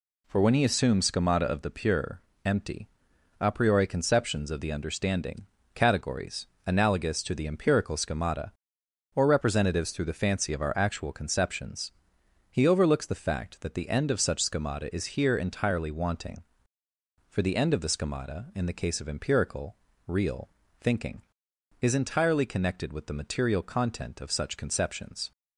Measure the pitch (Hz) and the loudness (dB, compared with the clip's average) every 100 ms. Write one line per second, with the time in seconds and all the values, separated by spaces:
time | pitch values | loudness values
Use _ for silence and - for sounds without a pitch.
0 | _ _ _ 101 107 135 131 - 127 98 | _ _ _ 4 6 6 4 4 4 4
1 | - 92 87 87 82 73 78 - 110 85 | 2 2 2 2 2 -2 -6 -2 0 0
2 | - - _ _ 98 101 - - - _ | -2 -10 _ _ 0 0 -2 -10 -12 _
3 | _ _ _ _ 101 - 117 101 98 90 | _ _ _ _ -2 2 4 4 4 0
4 | - 117 - 76 73 76 78 73 73 - | 2 2 2 -6 -4 -4 -4 -4 -6 -2
5 | 95 92 78 - - _ _ - 117 95 | 0 0 -4 -10 -16 _ _ 2 2 4
6 | 76 65 - - - _ - 92 107 92 | -2 -8 -8 -12 -14 _ 0 4 4 4
7 | 80 78 - 85 78 76 - 131 - 80 | 0 -4 -4 -4 -4 -2 2 2 2 -6
8 | - 80 85 73 - _ _ _ _ _ | -4 -2 -2 -2 -8 _ _ _ _ _
9 | _ - 139 143 120 104 98 85 80 - | _ 2 4 4 4 4 4 2 0 -4
10 | 80 - 101 98 - 73 73 - 101 - | -4 0 0 0 -2 -2 -2 0 0 -2
11 | 76 - 73 - 90 - - - - _ | -8 -8 -4 0 0 -2 -10 -10 -12 _
12 | _ _ _ _ _ - 143 185 175 151 | _ _ _ _ _ 2 4 6 4 4
13 | - - - 71 - - 78 - 80 113 | 0 -4 -2 -4 -6 -10 -6 -6 0 0
14 | 151 107 - 82 - 85 76 71 73 87 | 0 0 0 0 -2 -2 -4 -4 -6 -6
15 | - - 139 117 90 - 104 87 80 76 | -6 0 2 2 -2 -2 0 0 -2 -2
16 | 87 82 - - - _ _ _ _ _ | -4 -4 -8 -12 -18 _ _ _ _ _
17 | _ _ _ - 95 95 156 147 92 - | _ _ _ -2 0 2 2 2 0 -4
18 | 76 69 69 76 135 98 87 87 87 - | -4 -4 -8 -10 -8 -4 -4 -2 -4 -4
19 | 76 76 - 139 87 - 71 - _ _ | -6 -6 0 2 2 -4 -10 -14 _ _
20 | - 90 90 64 - _ _ _ 120 120 | -4 0 0 -4 -12 _ _ _ -2 0
21 | 64 - _ _ _ _ _ _ 123 135 | -4 -10 _ _ _ _ _ _ 0 2
22 | - - 165 156 131 101 92 - 73 76 | 0 0 2 2 0 0 0 -2 -8 -8
23 | - 73 73 - 123 98 - 123 120 - | -6 -8 -6 -2 2 0 0 -2 -2 -4
24 | - - - - 71 - 73 - 90 - | -12 -10 -6 -4 -4 -6 -4 -2 -2 -4
25 | - - - _ _ | -14 -12 -12 _ _